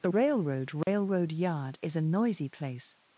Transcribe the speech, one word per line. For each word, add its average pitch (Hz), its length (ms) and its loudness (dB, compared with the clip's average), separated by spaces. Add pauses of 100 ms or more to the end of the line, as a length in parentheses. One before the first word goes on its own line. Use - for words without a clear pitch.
A 190 60 2
railroad 180 680 2
railroad 185 580 2
yard 156 480 -2
is 160 160 -4
a 156 60 2
noisy 175 480 0
place. 127 500 -8 (200)